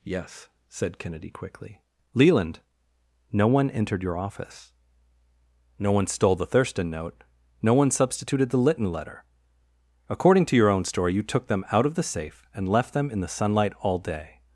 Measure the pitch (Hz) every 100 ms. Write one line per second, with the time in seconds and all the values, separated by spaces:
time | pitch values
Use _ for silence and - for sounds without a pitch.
0 | - 90 - - - _ _ - 92 -
1 | 87 80 87 - 92 - - 101 _ _
2 | _ 120 151 143 82 - _ _ _ _
3 | _ _ _ 101 107 139 139 131 104 95
4 | 90 87 98 - - - - _ _ _
5 | _ _ _ _ _ _ _ _ 101 101
6 | 95 - 104 90 87 123 131 - 85 80
7 | 82 _ _ _ _ _ 110 127 139 -
8 | 131 - - 139 131 127 127 - 101 82
9 | 73 - _ _ _ _ _ _ _ _
10 | _ - 175 190 160 131 104 98 87 -
11 | 90 95 104 127 - 101 - 107 143 165
12 | 160 - 78 - _ - 95 110 127 143
13 | 143 107 87 - 104 104 104 - 101 90
14 | 87 78 78 - _